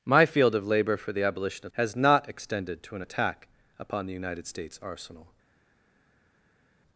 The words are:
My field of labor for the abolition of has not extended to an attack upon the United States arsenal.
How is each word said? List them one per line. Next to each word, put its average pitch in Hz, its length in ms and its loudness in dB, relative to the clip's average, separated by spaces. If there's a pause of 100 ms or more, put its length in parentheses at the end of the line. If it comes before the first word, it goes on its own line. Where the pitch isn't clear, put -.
My 147 200 8
field 127 300 4
of 101 100 0
labor 107 320 2
for - 160 -8
the 98 100 0
abolition 95 420 -2
of 98 80 -14
has 113 220 -2
not 139 320 4
extended 90 560 -6
to - 120 -14
an 95 80 -8
attack 95 480 -4 (300)
upon 101 280 -6
the 95 80 -8
United 90 320 -8
States - 340 -10
arsenal. 85 520 -14 (1600)